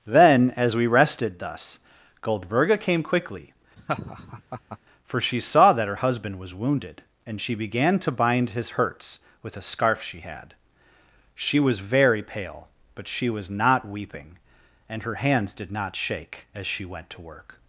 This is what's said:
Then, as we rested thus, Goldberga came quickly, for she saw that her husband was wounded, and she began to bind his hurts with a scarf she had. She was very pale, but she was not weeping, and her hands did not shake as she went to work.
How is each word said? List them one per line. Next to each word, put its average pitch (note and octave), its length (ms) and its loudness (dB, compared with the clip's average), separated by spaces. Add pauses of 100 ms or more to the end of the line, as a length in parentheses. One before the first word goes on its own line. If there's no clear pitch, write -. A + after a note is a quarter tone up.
Then, B2+ 520 8
as A#2+ 180 2
we A#2 120 2
rested A#2 520 4
thus, D#2+ 400 -10 (440)
Goldberga A2+ 560 2
came E3+ 240 0
quickly, D#3+ 520 -4 (1500)
for A#2+ 140 -2
she A#2+ 200 -2
saw E3+ 320 6
that A2+ 140 0
her G2+ 100 -4
husband G#2+ 420 -2
was F2+ 160 -12
wounded, A2 480 -4 (240)
and G#2+ 140 -8
she A#2+ 140 -4
began A#2+ 440 0
to - 120 -2
bind A#2+ 400 2
his A2+ 200 -6
hurts - 480 -4 (240)
with A2 120 -10
a G2 60 -10
scarf A2+ 400 0
she E2+ 200 -12
had. D#2+ 340 -14 (800)
She - 240 0
was B2+ 200 2
very A2 440 2
pale, E2+ 460 -12 (260)
but G2+ 120 -12
she - 220 -2
was G#2 200 -4
not A2+ 380 2
weeping, F2 500 -12 (500)
and A2 140 -8
her A2 140 -6
hands B2+ 380 0
did F#2+ 180 -10
not G2+ 240 -6
shake - 580 -8
as G2 120 -10
she - 180 -6
went F2 260 -12
to - 120 -16
work. D#2 340 -18 (120)